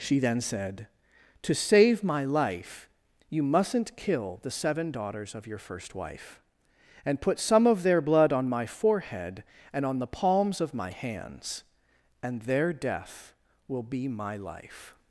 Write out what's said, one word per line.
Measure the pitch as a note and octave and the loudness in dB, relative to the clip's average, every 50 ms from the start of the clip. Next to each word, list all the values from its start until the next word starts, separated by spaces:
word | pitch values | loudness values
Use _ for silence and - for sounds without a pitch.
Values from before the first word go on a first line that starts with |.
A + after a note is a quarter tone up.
She | - - C#3+ | 2 2 2
then | C#3 B2+ A#2+ A#2 A#2+ | 4 4 2 2 0
said, | A#2 - A#2+ G2+ G2 F#2+ G2 G2+ G#2+ _ _ _ _ _ _ _ _ _ _ _ - | -2 -2 -4 -4 -4 -6 -8 -10 -16 _ _ _ _ _ _ _ _ _ _ _ -2
"To | - D#3 | 0 0
save | - - - G#3+ G#3 G#3+ A#3+ A#3 - G3+ | 0 4 6 8 10 10 8 6 2 0
my | F3+ D3 D3 C#3 | 0 0 0 0
life, | C3+ C#3+ D3+ C#3+ G#2+ F#2 F2 F2 - - - - _ _ _ _ _ _ _ _ _ | 0 2 2 2 2 -2 -4 -8 -14 -18 -18 -20 _ _ _ _ _ _ _ _ _
you | D3+ D#3 C#3+ | -2 0 0
mustn't | C#3 D3+ F3 G3 - - A#3+ A3 - - | 4 4 2 2 2 0 -2 -2 -2 -8
kill | - - - F3 B2+ G#2 F#2 F2 - | -6 -2 -2 0 0 -2 -6 -10 -8
the | - C3+ | -10 -10
seven | - - - D#3 D3+ D#3+ E3 E3 | -8 -4 -4 -2 -2 -2 -4 -4
daughters | C#3 A#2+ G#2 G2+ G#2 G#2+ G#2 G2 - | -4 -6 -6 -6 -6 -8 -10 -10 -12
of | A2+ G2+ | -14 -12
your | A2 G#2+ G2+ | -10 -12 -12
first | - - F#2+ F2+ - - - | -10 -12 -12 -12 -12 -12 -10
wife, | F#2 F2 D2 C#2 - - - - - _ _ _ _ _ _ _ _ _ _ - - _ | -10 -10 -10 -10 -14 -16 -20 -20 -20 _ _ _ _ _ _ _ _ _ _ -20 -8 _
and | C#3 C#3+ C#3 | -4 -4 0
put | - G3 F3+ - | 0 -2 -2 0
some | - - A3 A3 A#3 | 2 4 6 6 8
of | A#3+ A3+ F#3 E3+ | 6 4 4 4
their | F#3 F3+ E3+ | 4 4 4
blood | C#3+ D3 D#3 D#3 D#3 D3 C#3+ | 4 4 6 6 6 6 4
on | C3 C3 B2+ | 0 0 0
my | B2 A#2+ A#2 | 0 -2 -4
forehead | A2 - - - A3 G#3+ G3 - - B2 F#2+ F2 F2 F#2 - - _ _ - - - | -6 -6 0 2 2 2 2 -2 -6 -8 -8 -8 -8 -10 -12 -18 _ _ -20 -20 -8
and | - C#3+ C#3 | -6 -4 -2
on | C3+ C3+ B2+ | -2 -2 -4
the | B2 | -4
palms | B2 - - - F#3 F#3 G3 G3+ G#3 F#3 - | -6 -6 -2 0 2 4 4 2 0 0 -2
of | E3+ C#3+ - | -4 -4 -4
my | A#2 F#2 F#2 | -6 -6 -6
hands, | F#2 - - B2 G#2+ F2 - - C#2 B1+ - - - - _ _ _ _ _ _ _ _ _ _ _ _ - | -8 -8 -8 -8 -8 -8 -10 -12 -14 -12 -12 -10 -12 -12 _ _ _ _ _ _ _ _ _ _ _ _ -8
and | B2 B2 A2+ | -6 -6 -6
their | G#2+ B2 C3 C#3 D#3 F3 E3 | -2 0 2 2 2 0 -2
death | C3 C#3+ B2+ G2 D#2+ - - - - - - _ _ _ _ _ _ _ | -2 -2 -2 -2 -4 -6 -12 -18 -18 -20 -20 _ _ _ _ _ _ _
will | - C3+ B2+ A#2 | -6 -6 -6 -6
be | A#2 C3+ B2+ C3 | -6 -6 -4 -4
my | C#3 A#2+ G#2+ G#2 G2+ G#2+ | -4 -6 -6 -6 -6 -6
life." | G#2 G2 F2 D#2+ - - - - - - - - _ _ _ | -8 -8 -10 -10 -12 -16 -18 -18 -18 -18 -20 -20 _ _ _